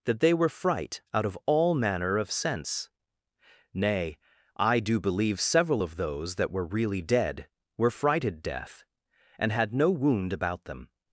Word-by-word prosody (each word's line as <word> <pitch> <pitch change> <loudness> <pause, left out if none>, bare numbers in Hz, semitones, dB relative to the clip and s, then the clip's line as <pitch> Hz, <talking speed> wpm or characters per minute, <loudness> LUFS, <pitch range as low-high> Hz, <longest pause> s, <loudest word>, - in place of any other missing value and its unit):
that 115 -2 0
they 165 +6 +6
were 165 -1 +3
fright 180 +1 -3
out 110 0 +1
of 95 -4 -4
all 165 +3 +4
manner 100 - 0
of 105 - -3
sense; - - -1 0.8
nay, 95 -5 -1 0.4
I 115 +2 +4
do 110 0 0
believe 100 +1 0
several 165 - +4
of 80 -3 -4
those 80 +5 -4
that - - 0
were 95 -1 -3
really 105 +1 -2
dead, 125 +9 0 0.3
were 120 +1 +3
frighted 145 - 0
death, - - -8 0.5
and 110 0 0
had 115 -1 0
no 150 +7 +4
wound 125 - +1
about 90 -2 -4
them. 65 0 -13
110 Hz, 160 wpm, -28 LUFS, 95-135 Hz, 0.8 s, they